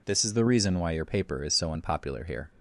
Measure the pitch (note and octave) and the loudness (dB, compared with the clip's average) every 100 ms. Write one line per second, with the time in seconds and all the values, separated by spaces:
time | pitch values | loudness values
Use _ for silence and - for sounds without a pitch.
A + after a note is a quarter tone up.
0 | - G2 A2+ A2 A#2 B2 G2 F2+ E2+ D#2+ | 0 0 2 2 4 4 4 2 0 -2
1 | D#2 G2+ F#2 C#2 D2 - E2 D#2+ - D2+ | 0 -2 -2 -4 0 0 0 -4 -2 -4
2 | C#2+ C2 E2 B1+ D2 - | -4 -8 -6 -8 -8 -16